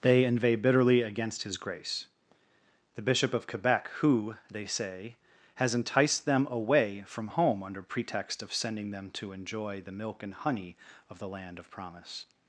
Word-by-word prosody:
They 125 0 +7
inveigh 120 -1 +4
bitterly 125 +1 +6
against 115 0 -4
His 100 -3 -5
Grace, - - -5 0.9
the - - -9
Bishop - - +3
of - - -1
Quebec, - - +1
who, 115 -7 +3
they 105 -1 -8
say, 95 +4 -5 0.4
has 125 -2 +1
enticed 135 +4 +3
them 140 -2 +3
away 110 -4 +2
from 110 +3 -8
home 115 -6 +2
under 95 0 -10
pretext 115 +6 -5
of - - -11
sending 105 -3 -3
them 95 -1 -10
to 100 -3 -8
enjoy 100 +1 -7
the 95 - -14
milk 105 +1 -8
and 100 -2 -9
honey 95 - -4 0.3
of - - -16
the 100 - -9
land 95 -2 -11
of 90 - -20
promise." 85 -3 -12
110 Hz, 170 wpm, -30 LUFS, 95-120 Hz, 0.9 s, They